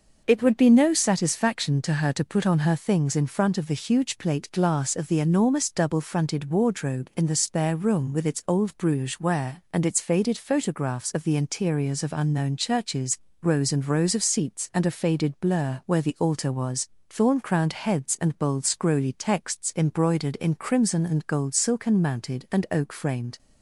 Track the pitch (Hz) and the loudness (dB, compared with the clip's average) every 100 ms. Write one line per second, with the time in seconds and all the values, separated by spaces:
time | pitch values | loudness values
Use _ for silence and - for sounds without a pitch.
0 | _ _ - 233 247 220 254 233 302 320 | _ _ 0 4 4 6 8 8 6 2
1 | - 190 165 - 226 - - 143 151 147 | 2 2 0 0 -2 0 -2 0 0 0
2 | 151 139 151 208 196 165 156 165 - 185 | 0 0 -2 0 2 2 2 0 0 2
3 | 143 151 143 - 202 190 156 147 - 240 | 2 0 -2 0 0 0 -4 -6 0 0
4 | 262 - 175 143 - - 180 151 135 - | 0 -4 -2 -2 -4 0 2 2 -2 -4
5 | 156 165 151 180 233 285 - - 160 160 | -2 0 2 4 2 0 -2 -2 0 0
6 | - 180 156 151 143 175 240 196 143 131 | -2 -2 -2 -4 -2 0 0 0 -4 -6
7 | 131 - 165 156 - 170 160 160 208 196 | -6 -2 0 0 -2 0 0 0 0 0
8 | 135 147 160 - - 180 208 - 170 143 | 0 -2 -2 -4 -2 0 0 -2 0 0
9 | 131 - 170 165 131 151 _ 180 160 - | -2 -4 -2 -2 -4 -10 _ 0 0 -2
10 | - 170 214 220 - 285 220 156 139 123 | 0 0 2 -2 -2 -2 -2 -4 -4 -4
11 | - 160 160 147 143 - 180 151 139 139 | -4 -4 0 0 0 -2 -2 0 -2 -2
12 | 151 156 151 147 139 139 - 240 - 135 | -4 -2 0 0 -2 -2 -2 -2 -2 -6
13 | 131 - - _ 170 147 139 143 135 151 | -4 -6 -8 _ 0 2 2 0 0 0
14 | 175 220 - - 147 - - 180 170 - | 2 0 0 -2 -2 -6 -4 0 0 0
15 | 170 160 151 - 180 180 139 131 - 170 | -2 0 -2 -2 -2 0 -2 -6 -2 0
16 | 147 - 165 151 139 131 127 127 - - | 0 -2 -2 0 -4 -4 -4 -4 -8 -14
17 | _ - 226 269 - 175 160 - - 170 | _ 0 2 2 0 0 0 -2 -2 -2
18 | 135 - 170 - 147 139 - - 175 147 | -2 -2 -2 0 -2 0 -2 -2 2 2
19 | 135 - - 196 - - - - 156 165 | 0 -4 -2 -2 -4 -8 -6 0 0 2
20 | 165 165 147 139 170 156 - 254 220 170 | 2 2 -2 -2 -2 -2 0 0 2 0
21 | 170 156 - 147 139 - - 240 233 208 | 0 -2 -2 -2 -2 -2 -2 -2 2 2
22 | 165 123 - 127 - 160 - 165 143 - | 2 -2 -6 -8 -2 -2 0 -2 -2 -4
23 | 151 127 120 - _ _ | -4 -4 -6 -12 _ _